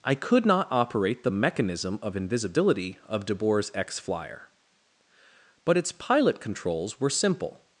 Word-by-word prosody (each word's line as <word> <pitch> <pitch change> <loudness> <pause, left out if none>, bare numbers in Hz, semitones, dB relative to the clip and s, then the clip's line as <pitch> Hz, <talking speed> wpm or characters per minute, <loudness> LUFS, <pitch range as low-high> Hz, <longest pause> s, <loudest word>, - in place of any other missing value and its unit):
I 135 - +2
could 245 - +3
not 190 -2 +4
operate 120 -2 +1
the - - +1
mechanism 95 -1 -1
of 105 -2 -6
invisibility 95 -2 0
of 110 -2 -4
De 105 - -2
Boer's 105 0 0
X - - -4
flyer. - - -8 1.1
But 170 +1 +4
its 175 0 0
pilot 255 +6 +2
controls 95 -1 -5
were 140 - +1
simple. 175 +7 0
110 Hz, 145 wpm, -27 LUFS, 100-160 Hz, 1.1 s, not